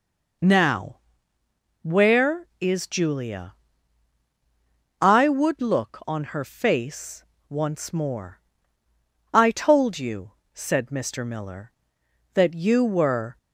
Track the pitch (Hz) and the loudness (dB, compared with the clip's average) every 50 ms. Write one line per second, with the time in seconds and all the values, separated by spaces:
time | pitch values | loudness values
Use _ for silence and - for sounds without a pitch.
0 | _ _ _ _ _ _ _ _ 170 185 196 190 175 143 120 92 98 - - _ | _ _ _ _ _ _ _ _ 4 4 6 6 4 2 0 -2 -6 -12 -18 _
1 | _ _ _ _ _ _ _ _ _ _ _ _ _ _ _ _ - 160 165 196 | _ _ _ _ _ _ _ _ _ _ _ _ _ _ _ _ -8 -2 2 4
2 | 208 214 226 247 262 285 320 349 339 _ _ _ 190 180 185 180 - _ - 180 | 4 4 4 4 2 0 -2 -6 -10 _ _ _ -4 -2 -2 -4 -6 _ -4 -2
3 | 170 156 147 135 123 117 101 95 90 95 - _ _ _ _ _ _ _ _ _ | -2 -2 -2 -4 -6 -8 -8 -10 -12 -14 -18 _ _ _ _ _ _ _ _ _
4 | _ _ _ _ _ _ _ _ _ _ _ _ _ _ _ _ _ _ _ _ | _ _ _ _ _ _ _ _ _ _ _ _ _ _ _ _ _ _ _ _
5 | 170 190 208 233 269 302 285 269 294 320 311 _ 247 233 185 127 107 _ - - | 4 6 6 6 4 2 2 2 0 0 0 _ -2 0 0 0 0 _ -14 -14
6 | - - 156 151 147 - - 151 131 - - - - 233 170 123 117 143 - - | -8 -6 -6 -6 -6 -6 -8 -8 -8 -8 -10 -2 0 0 0 0 -2 -6 -12 -14
7 | - - - - _ _ _ _ _ _ 143 143 151 147 156 - - - - 165 | -16 -18 -18 -20 _ _ _ _ _ _ -6 -4 -4 -4 -4 -8 -10 -8 -6 -4
8 | 151 139 127 110 95 90 98 _ _ _ _ _ _ _ _ _ _ _ _ _ | -4 -4 -6 -8 -10 -14 -18 _ _ _ _ _ _ _ _ _ _ _ _ _
9 | _ _ _ _ _ _ - 220 226 226 220 - - - 302 285 262 240 175 - | _ _ _ _ _ _ 4 4 4 4 0 0 4 4 4 4 4 0 -4 -6
10 | 131 120 110 101 90 107 _ _ _ _ _ - - - 165 135 120 123 143 135 | -6 -6 -6 -6 -10 -14 _ _ _ _ _ -14 -6 -2 -2 -2 -2 -4 -8 -8
11 | 123 - - 135 120 120 117 110 104 95 92 95 107 - _ _ _ _ _ _ | -8 -6 -8 -8 -8 -8 -8 -8 -10 -10 -12 -14 -16 -18 _ _ _ _ _ _
12 | _ _ _ _ _ _ _ 196 185 165 170 165 165 214 233 247 247 226 196 175 | _ _ _ _ _ _ _ 2 2 2 0 -2 0 2 2 2 2 0 0 0
13 | 156 139 127 117 110 117 - _ _ _ | 2 2 0 -2 -4 -6 -12 _ _ _